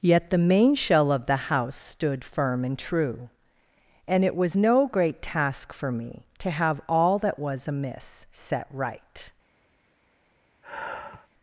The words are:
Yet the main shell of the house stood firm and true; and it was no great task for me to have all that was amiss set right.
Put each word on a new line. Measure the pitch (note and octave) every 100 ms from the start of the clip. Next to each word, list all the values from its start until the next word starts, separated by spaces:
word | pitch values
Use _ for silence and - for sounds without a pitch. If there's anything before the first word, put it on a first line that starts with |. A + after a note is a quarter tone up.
Yet | F3 E3+ -
the | F3+
main | F3 F#3+ B3
shell | C#4+ - D#3+ C#3+
of | C#3 C#3
the |
house | C3+ - C#3+ A#2+ -
stood | - - D#3 C3+
firm | - - C3+ B2+
and | B2+ C3+
true; | - E3+ C#3+ A2+ A#2+ _ _ _ _ _ _ _ -
and | F#3
it | F#3+
was | - F3+
no | G3 G#3+ B3+ C#4
great | G3 E3+ -
task | - E3 C#3+ B2+ -
for | - C3+
me | A#2 A#2 - - _
to | F#3+
have | D3+ D#3+ C#3+ -
all | D#3+ F3 G3+
that | G#3 -
was | C#3+ C3+ -
amiss | C#3+ C3+ - - - -
set | - - C3+ -
right. | C3+ B2+ G#2+ _ - - _ _ _ _ _ _ _ _ _ _ _ _ _ - - - - - - _ _